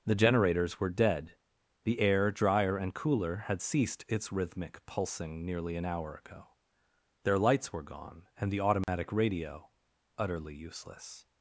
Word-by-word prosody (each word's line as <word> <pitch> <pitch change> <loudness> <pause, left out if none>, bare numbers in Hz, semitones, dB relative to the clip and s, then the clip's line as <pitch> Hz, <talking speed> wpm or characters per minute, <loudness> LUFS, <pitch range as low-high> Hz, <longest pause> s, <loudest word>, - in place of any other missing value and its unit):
The 110 - +2
generators 100 -6 +5
were 95 - 0
dead, 95 -4 +1 0.5
the 115 +2 0
air 100 0 +4
drier 100 -1 +3
and 95 -1 -5
cooler 105 - 0
had 95 -4 -2
ceased 130 - 0
its 110 -1 -3
rhythmic 90 -3 -6
pulsing 80 0 -5
nearly 85 -1 -4
an 85 +1 -4
hour 80 -4 -6
ago. - - -19 0.7
Their 100 0 +3
lights 125 +5 +3
were 80 - -6
gone, 80 +4 -15
and 100 -1 -1
the 100 0 -1
automatic 95 -3 +1
radio 90 -9 -1 0.5
utterly 85 -8 -4
useless. 75 -5 -13
95 Hz, 145 wpm, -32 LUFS, 85-105 Hz, 0.7 s, generators